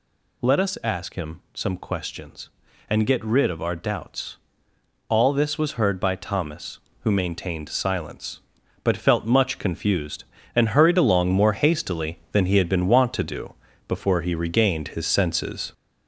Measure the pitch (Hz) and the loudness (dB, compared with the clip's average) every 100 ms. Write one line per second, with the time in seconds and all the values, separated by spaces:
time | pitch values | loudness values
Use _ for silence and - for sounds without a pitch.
0 | _ _ _ _ 123 147 190 - 117 90 | _ _ _ _ 2 2 0 -2 -2 -2
1 | - - 80 85 _ - 104 92 - 85 | -4 -6 -6 -8 _ -6 -4 -4 -4 -6
2 | - - 73 - - _ _ _ _ 110 | -6 -12 -14 -16 -20 _ _ _ _ 0
3 | 107 131 110 123 120 82 85 87 107 98 | 2 0 2 2 2 0 -4 -4 -4 -4
4 | - - - - _ _ _ _ _ _ | -8 -12 -14 -16 _ _ _ _ _ _
5 | _ 110 127 139 147 - 156 - 104 95 | _ 2 2 2 -2 -2 -4 0 0 2
6 | 95 92 - 98 76 76 - - _ _ | -2 -2 -2 -4 -4 -8 -14 -18 _ _
7 | 110 98 90 82 90 80 76 - 95 92 | 0 0 0 -4 -6 -6 -8 -4 -2 -2
8 | 78 - - - _ _ _ _ - 101 | -6 -12 -14 -14 _ _ _ _ -2 2
9 | - 120 113 127 127 - 98 82 104 90 | 2 2 4 2 2 -2 -2 0 0 0
10 | 76 - - - - - 113 120 160 175 | -2 -10 -16 -20 -4 0 2 4 4 4
11 | 127 90 90 95 107 101 151 165 - 85 | 4 4 4 4 2 2 0 0 -4 -4
12 | 78 - _ 104 90 98 87 90 90 123 | -4 -8 _ 0 4 2 4 0 4 4
13 | 123 - 85 67 58 - _ _ - - | 2 -2 -6 -6 -10 -16 _ _ -6 -2
14 | 98 90 85 82 85 110 110 80 76 - | 0 0 0 -2 0 2 2 0 -6 -6
15 | - - 90 - - - - _ _ _ | -2 0 0 0 -6 -8 -12 _ _ _